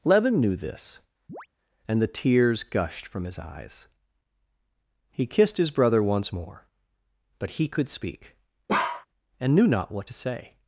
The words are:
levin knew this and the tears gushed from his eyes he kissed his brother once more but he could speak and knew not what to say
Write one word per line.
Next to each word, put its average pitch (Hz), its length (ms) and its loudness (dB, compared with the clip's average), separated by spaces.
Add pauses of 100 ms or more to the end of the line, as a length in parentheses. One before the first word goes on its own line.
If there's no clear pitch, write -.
levin 214 360 4
knew 101 160 4
this - 440 -10 (880)
and 110 140 0
the 110 60 4
tears 120 560 2
gushed - 440 -6
from 90 180 -8
his 90 140 -10
eyes 71 480 -16 (1200)
he 127 160 -2
kissed 208 320 2
his 165 120 2
brother 117 320 4
once 101 300 0
more 87 360 -12 (720)
but 101 120 -6
he 156 160 -2
could 143 220 -2
speak - 480 -10 (1040)
and 131 140 2
knew 226 120 6
not 110 240 0
what 101 160 -8
to - 60 -16
say - 440 -10 (120)